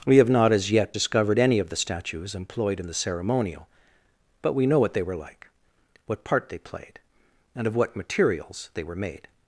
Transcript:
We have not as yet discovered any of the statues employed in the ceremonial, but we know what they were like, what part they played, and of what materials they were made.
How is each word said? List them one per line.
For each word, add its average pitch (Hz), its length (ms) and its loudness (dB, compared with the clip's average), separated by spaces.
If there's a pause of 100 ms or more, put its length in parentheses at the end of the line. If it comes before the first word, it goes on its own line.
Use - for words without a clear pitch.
We 135 120 8
have 123 120 8
not 117 220 6
as 101 200 2
yet 104 220 2
discovered 104 480 0
any 123 200 4
of 87 100 -4
the 82 80 -8
statues 87 580 -8
employed 98 440 -4
in 87 80 -10
the 82 60 -12
ceremonial, 90 760 -4 (720)
but 147 140 -2
we 131 120 2
know 147 120 4
what 107 140 2
they 98 100 -2
were 90 120 -6
like, - 320 -16 (600)
what - 180 -6
part - 240 -2
they 85 100 -12
played, - 400 -16 (560)
and 117 120 -4
of 110 80 -2
what 117 200 0
materials 98 800 -2
they 82 100 -8
were 85 120 -10
made. 92 340 -8 (200)